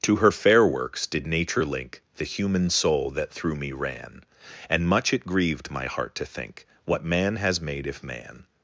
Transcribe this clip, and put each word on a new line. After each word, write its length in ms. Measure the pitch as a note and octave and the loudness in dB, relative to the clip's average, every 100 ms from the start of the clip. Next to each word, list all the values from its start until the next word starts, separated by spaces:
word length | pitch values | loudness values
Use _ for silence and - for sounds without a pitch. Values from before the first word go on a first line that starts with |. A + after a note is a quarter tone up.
To 120 | - | 4
her 160 | G#2 G#2+ | 6 6
fair 340 | - G#2 A2+ | 6 6 8
works 400 | G#2 C2 B1+ - | 6 2 -6 -8
did 220 | - E2 C#2+ | -4 -4 -2
Nature 380 | E2 E2 - | -2 0 -2
link 360 | D2+ C2 B1 - _ | -2 -4 -8 -16 _
The 100 | - | -10
human 460 | - - G2+ F#2 F2+ | -8 -2 0 2 2
soul 400 | - E2+ D2 C#2 | 2 2 2 0
that 200 | C#2 D2+ | -4 -6
through 240 | - E2+ | -4 -4
me 160 | D2 C#2 | -2 -6
ran; 520 | C2+ C#2 B1 B1 A#1+ _ _ - - - | -4 -6 -6 -14 -18 _ _ -20 -18 -2
And 200 | E2+ E2+ | 0 4
much 260 | G#2 - | 2 2
it 140 | C3 - | -2 0
grieved 420 | F#2 E2+ C#2 - | 2 2 0 -6
my 160 | C#2 | -6
heart 300 | C2 - A#1+ | -6 -4 -6
to 100 | - | -6
think 400 | C2 - A1 - - _ | -8 -8 -10 -14 -20 _
What 200 | - E2 | -4 -2
man 300 | E2 F2 G2 | 0 2 2
has 260 | A2 G2 F2+ | 0 0 0
made 260 | D#2 C#2+ C#2+ | -4 -4 -6
if 160 | - | -8
man. 440 | C#2 A#1+ - B1+ - _ | -10 -12 -14 -20 -20 _